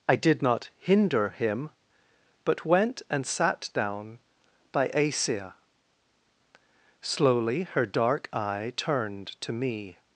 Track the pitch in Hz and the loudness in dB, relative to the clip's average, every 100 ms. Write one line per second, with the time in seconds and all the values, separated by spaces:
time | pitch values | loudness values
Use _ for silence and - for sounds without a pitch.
0 | - 170 165 147 131 113 - _ - 202 | 2 4 4 4 2 0 -2 _ 2 4
1 | 196 131 104 - 113 107 151 _ _ _ | 4 2 0 0 -2 -2 -6 _ _ _
2 | _ _ _ _ - - 160 175 226 262 | _ _ _ _ -2 -2 4 4 4 -4
3 | - 147 131 - 175 - - - 104 101 | -4 -4 -2 0 0 0 -4 -2 -2 -4
4 | 107 117 _ _ _ _ _ 143 127 151 | -10 -16 _ _ _ _ _ -2 0 0
5 | 147 - - 107 95 - _ _ _ _ | 0 0 -2 -4 -6 -18 _ _ _ _
6 | _ _ _ _ _ - _ _ _ _ | _ _ _ _ _ -20 _ _ _ _
7 | - - 143 120 113 139 185 - 110 131 | -8 2 4 4 0 -2 -2 -2 0 0
8 | 117 143 - 117 101 101 113 - - 139 | 0 0 -4 -6 -4 -4 -6 -6 -2 -2
9 | 107 98 95 - - 117 131 110 98 85 | -2 -8 -12 -12 -8 -4 -4 -6 -10 -16
10 | _ | _